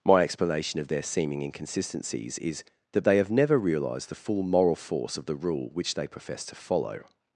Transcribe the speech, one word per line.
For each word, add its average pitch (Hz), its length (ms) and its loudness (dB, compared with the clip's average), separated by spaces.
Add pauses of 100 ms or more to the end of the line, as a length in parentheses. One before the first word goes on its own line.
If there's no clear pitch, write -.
My 92 200 8
explanation 80 560 -2
of 76 80 -4
their 73 160 -2
seeming 73 380 -2
inconsistencies 71 960 -6
is, 80 240 -6 (300)
that 101 100 0
they 101 140 6
have 101 140 2
never 143 260 4
realized 73 520 -2
the - 60 -8
full 101 280 -4
moral 90 320 4
force - 420 -6
of 69 80 -10
the 78 100 -4
rule 71 380 -4
which 85 200 -4
they 73 140 -4
profess - 380 -12
to - 100 -16
follow. 60 480 -2 (320)